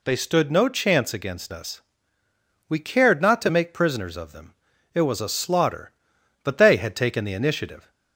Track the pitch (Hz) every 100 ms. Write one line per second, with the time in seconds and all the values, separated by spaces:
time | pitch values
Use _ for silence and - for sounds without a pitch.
0 | - 127 - 165 147 165 254 262 208 165
1 | 110 107 98 90 - 85 - - _ _
2 | _ _ _ _ _ _ _ 156 - 254
3 | 254 156 190 233 - 170 170 - 170 123
4 | 90 85 80 80 76 _ _ _ _ 175
5 | 151 110 107 - - 180 143 80 - _
6 | _ _ _ _ - 135 214 117 110 -
7 | 120 120 104 95 143 143 - 78 _ _
8 | _